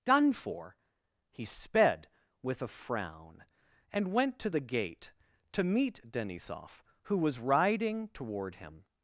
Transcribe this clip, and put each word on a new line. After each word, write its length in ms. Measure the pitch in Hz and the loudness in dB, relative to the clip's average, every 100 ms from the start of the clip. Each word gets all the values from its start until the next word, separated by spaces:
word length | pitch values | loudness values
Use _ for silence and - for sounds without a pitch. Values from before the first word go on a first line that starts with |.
"Done 280 | - 285 294 | 6 6 6
for!" 420 | 240 - 123 87 _ _ _ _ _ _ | 4 -6 -8 -12 _ _ _ _ _ _
he 140 | - | -12
sped 640 | 110 - - 220 185 80 - _ _ _ | -10 -10 0 6 6 4 -10 _ _ _
with 200 | 127 127 | -6 -4
a 60 | 120 | -6
frown, 800 | - - 117 87 80 80 82 - _ _ _ _ | -8 -6 -4 -4 -10 -18 -20 -20 _ _ _ _
and 220 | 202 185 | -2 0
went 260 | 208 269 254 | 0 0 -2
to 100 | 180 | -2
the 120 | 165 | -2
gate 520 | 123 120 92 - - _ _ _ _ | -2 -2 -4 -8 -20 _ _ _ _
to 120 | - | -2
meet 360 | 180 214 269 - 117 | 0 0 0 -6 -8
Denísov 720 | 120 104 87 - 80 78 - _ _ | -6 -6 -8 -8 -10 -12 -20 _ _
who 140 | - 202 | -2 2
was 220 | 156 123 | 2 0
riding 680 | 120 139 190 214 220 220 220 | 4 4 4 2 -2 -4 -8
toward 460 | - 120 101 95 87 | -10 -6 -4 -6 -8
him. 280 | 80 80 _ _ | -16 -18 _ _